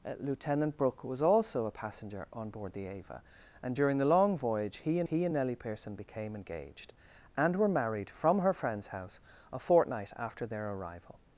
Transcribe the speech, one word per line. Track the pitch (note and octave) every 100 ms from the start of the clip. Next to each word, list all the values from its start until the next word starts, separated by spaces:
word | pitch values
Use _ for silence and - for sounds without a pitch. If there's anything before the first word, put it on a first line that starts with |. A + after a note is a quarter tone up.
| - B2+
Lieutenant | C#3 C3+ D3+ D3 D3+ D3
Brooke | C3+ -
was | B2+ C3
also | D#3 A3 A3 C3
a | A2
passenger | - G#2+ - G#2+ G2 E2
on | A2+ A2
board | G#2+ G2
the | G2 F#2+
Ava, | G2 - B1 - - - -
and | B2+
during | B2+ C#3+ C#3
the |
long | C#3 F3 G3+ F3
voyage | B2 A2 G#2 -
he | D#3 E3+
and |
he | E3+ D#3+
and | F3
Nellie | D3+ C3 A#2+
Pearson | A#2 G#2+ A2 G2+
became | G2+ A2+ G#2+ G#2+
engaged; | F2+ E2 C#2 - - - - - - -
and | D#3+ F#3
were | G#3
married, | E3 A2+ G#2+ G2
from | - D#3 G3
her | F#3
friend's | F3+ B2+ G#2 -
house, | G2 F#2 - - - -
a | -
fortnight | - F3 - A#2+ G2+ -
after | A#2 - A2+
their | G#2+ G#2+
arrival. | G2 F2 F2 - - _